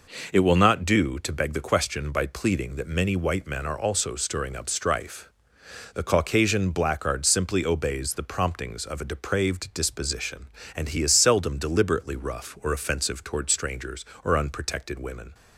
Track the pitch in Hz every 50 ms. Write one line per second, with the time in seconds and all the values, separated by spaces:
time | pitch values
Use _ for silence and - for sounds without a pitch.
0 | - - - - - - - 98 92 90 87 87 101 107 110 - 92 90 110 110
1 | - 65 65 - - - 78 73 76 76 76 80 - - 107 95 - - - 82
2 | 73 73 73 71 69 71 - - - 113 98 69 62 64 67 69 60 80 80 82
3 | 92 98 98 90 82 80 80 92 - 78 69 67 69 76 76 - - 107 104 -
4 | - 71 60 60 - - - 76 67 65 65 62 60 - - - - 85 78 57
5 | - - - - - - _ _ _ _ _ _ - - - - - - - -
6 | - - 98 85 78 - - 110 110 101 107 104 98 92 80 87 82 80 76 73
7 | - 80 69 67 71 - - 95 92 - 104 95 67 80 82 78 78 73 69 67
8 | 67 67 - - 76 - - - 92 90 85 - 65 60 55 58 - - 78 69
9 | - 71 - - - - 98 98 98 95 90 92 - - _ - - - - -
10 | 71 71 65 60 - - - - - - - - - - - - 78 69 - 87
11 | 76 71 - - - 123 120 101 80 80 71 71 73 76 82 95 107 90 82 -
12 | - 73 71 65 67 69 62 62 - - - - - 76 73 69 - - 73 69
13 | - - 69 69 - - - 76 71 - - - - 69 65 64 62 65 64 -
14 | - - - - - 98 85 78 73 71 - - - - - - - - 67 64
15 | 64 64 64 60 57 60 - - _ _ _